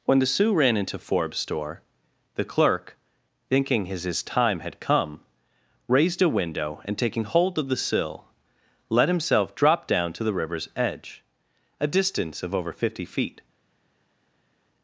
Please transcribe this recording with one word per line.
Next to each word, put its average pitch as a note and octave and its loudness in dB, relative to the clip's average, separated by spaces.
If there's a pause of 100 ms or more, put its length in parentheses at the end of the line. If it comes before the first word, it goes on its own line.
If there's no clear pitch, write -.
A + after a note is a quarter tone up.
When C3+ 6
the C3+ 4
Sioux G#3 2
ran C3 4
into G2 -4
Forbes E2+ -2
store, D#2 -6 (540)
the G#2 -2
clerk, A#2+ 0 (520)
thinking C3 2
his F2 -6
his F2 -4
time A2 0
had - -10
come, F2 0 (680)
raised D#3 2
a F3+ 6
window D#2 -2
and G#2 -4
taking A#2 -2
hold F3 2
of C#3 -2
the C3 0
sill, E2 -4 (640)
let B2 4
himself B2+ 0
drop D#3 2
down F2 0
to A2+ -6
the G#2+ 0
river's E2 -4
edge, F#2+ -6 (580)
a D#3 -2
distance C#3+ -2
of F2+ -4
over E2+ -2
fifty G2+ -4
feet. - -6 (1400)